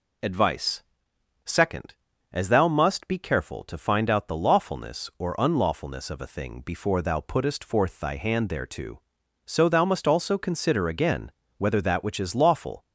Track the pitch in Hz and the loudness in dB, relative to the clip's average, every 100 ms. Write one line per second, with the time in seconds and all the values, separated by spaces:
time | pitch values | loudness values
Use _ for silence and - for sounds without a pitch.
0 | _ _ 110 90 98 67 - - _ _ | _ _ -6 2 2 2 -6 -6 _ _
1 | _ _ _ _ - - 165 65 - _ | _ _ _ _ -2 2 2 0 -12 _
2 | _ _ _ - 95 123 165 151 170 - | _ _ _ -4 4 6 6 4 2 2
3 | - 185 - 220 - 50 - - - 104 | -6 -8 0 0 0 -12 -10 -6 0 2
4 | 110 107 - 80 101 190 - 67 57 - | 2 0 0 0 4 4 2 -8 -8 -10
5 | - _ 87 - 131 160 90 - 73 65 | -12 _ -6 0 0 2 0 0 -8 -10
6 | - 69 67 - 64 60 67 85 104 92 | -8 -10 -8 -8 -10 -10 -10 -4 0 0
7 | 85 78 - 131 135 143 - 110 92 - | 0 -2 0 -2 -2 -6 -2 0 0 -2
8 | 76 71 110 113 107 76 64 - 57 - | -6 -4 -2 0 0 -4 -6 -8 -10 -12
9 | _ _ _ _ - - 170 165 185 185 | _ _ _ _ -4 2 4 4 2 2
10 | 151 165 - 196 - 170 - 120 85 80 | 2 2 0 -2 -2 -2 0 0 0 0
11 | 160 73 55 _ _ _ 101 104 92 90 | 0 0 -6 _ _ _ 0 2 2 0
12 | 104 - 92 113 160 156 - 50 _ | -2 -4 -4 2 4 4 -4 -12 _